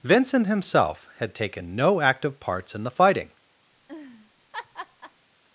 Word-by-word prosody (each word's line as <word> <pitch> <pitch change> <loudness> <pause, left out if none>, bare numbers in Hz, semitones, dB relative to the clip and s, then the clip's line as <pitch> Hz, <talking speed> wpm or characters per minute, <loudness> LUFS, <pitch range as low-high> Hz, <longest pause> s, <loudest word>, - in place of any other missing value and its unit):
Vincent 255 -2 +3
himself 195 -3 0
had - - -7
taken 85 +2 -7
no 175 - +3
active 135 +1 +1
parts 90 0 -7
in 105 -1 -9
the 125 - -5
fighting. 185 +9 +3
150 Hz, 110 wpm, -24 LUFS, 125-195 Hz, -, Vincent